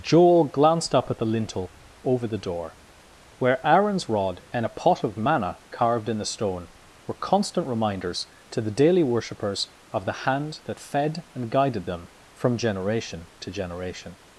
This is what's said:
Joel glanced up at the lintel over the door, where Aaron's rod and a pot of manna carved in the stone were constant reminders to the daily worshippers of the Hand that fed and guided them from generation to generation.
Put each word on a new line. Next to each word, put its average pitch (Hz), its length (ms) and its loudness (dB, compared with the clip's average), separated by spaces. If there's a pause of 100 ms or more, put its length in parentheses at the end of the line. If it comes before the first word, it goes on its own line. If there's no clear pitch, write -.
Joel 175 440 8
glanced 151 500 2
up 127 160 2
at 113 80 -4
the 117 80 -2
lintel 110 480 -4 (280)
over 127 220 0
the 107 140 -4
door, 85 380 -8 (600)
where 127 280 0
Aaron's 190 440 2
rod 95 320 -2 (100)
and 120 140 -2
a - 100 -6
pot - 280 2
of 113 120 -4
manna 113 440 -2 (100)
carved 117 400 0
in 113 80 -2
the 101 80 -6
stone 90 440 -6 (360)
were - 80 -8
constant - 540 -2
reminders 104 600 -4 (260)
to 123 100 -2
the 107 80 -4
daily 156 320 4
worshippers 110 680 -2 (240)
of 101 140 -4
the - 180 -6
Hand 143 400 -2
that - 160 -8
fed 156 540 -2
and 120 160 -6
guided 131 340 0
them 85 240 -8 (240)
from 123 240 0
generation 101 720 -2 (120)
to - 100 -10
generation. 90 680 -8 (220)